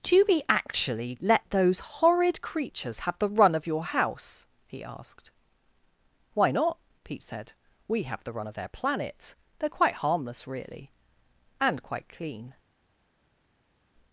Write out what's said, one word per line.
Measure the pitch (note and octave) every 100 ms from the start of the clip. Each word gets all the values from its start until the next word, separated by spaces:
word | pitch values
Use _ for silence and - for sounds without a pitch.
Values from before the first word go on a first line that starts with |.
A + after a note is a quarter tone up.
"Do | - F#4 G4+
we | E4 -
actually | G#3+ - - - A2+ A#2+ B2
let | F#3+ A3+ _
those | G3 F#3 F#3
horrid | - - E4 F4 F4 -
creatures | - D#4 C#4+ - B2 A2+
have | - -
the | -
run | G#3 G3
of | D#3+ E3
your | D#3
house?" | E3 C#4+ C#3 - - - - _
he | _ -
asked. | A2+ A#2+ - - - _ _ _ _ _ _ _ _ _ _
"Why | - F3
not?" | D#3+ E4 - _ _
Pete | - D3+
said. | - A2+ A2 _ _ _ -
"We | A3+
have | C3 B2+
the | -
run | A2+ G#2+
of |
their | G#2 G2
planet. | - C4+ C4 C3 - - - _ _
They're | D4+
quite | - E4
harmless, | - D3 E3+ B2 B2 -
really. | C3 - - C#3 _ _ _ _ _ _ _
And | C4+ D3+
quite | - A#2 -
clean." | - D#3+ A2 B2 - _ _ _ _ _ _ _ _ _ _ _ _ _ _ _